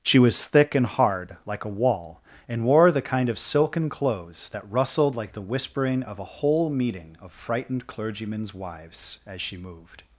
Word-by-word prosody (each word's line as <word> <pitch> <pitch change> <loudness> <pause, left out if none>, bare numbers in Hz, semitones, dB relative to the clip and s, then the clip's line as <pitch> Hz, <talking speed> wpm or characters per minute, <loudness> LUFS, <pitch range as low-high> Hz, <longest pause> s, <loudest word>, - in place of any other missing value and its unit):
She 135 - +7
was 125 -2 +5
thick 145 -1 +5
and 130 -3 +4
hard, 95 -4 0
like 105 0 -6
a 105 - -7
wall, 100 -6 -1 0.3
and 115 -1 -3
wore 160 +7 +8
the 140 -4 0
kind 130 -1 0
of 115 - -3
silken 155 +2 +1
clothes, 100 - -4
that - - -10
rustled 135 +4 +2
like 110 -4 -7
the 105 - -9
whispering 130 +3 -2
of 105 -3 -12
a 95 - -8
whole 155 - 0
meeting 110 - -4
of 90 -3 -18
frightened 125 +5 -5
clergymen's 110 -2 -7
wives 85 -4 -9
as 95 -3 -9
she 95 - -5
moved. 85 -2 -17
115 Hz, 185 wpm, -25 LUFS, 95-135 Hz, 0.3 s, wore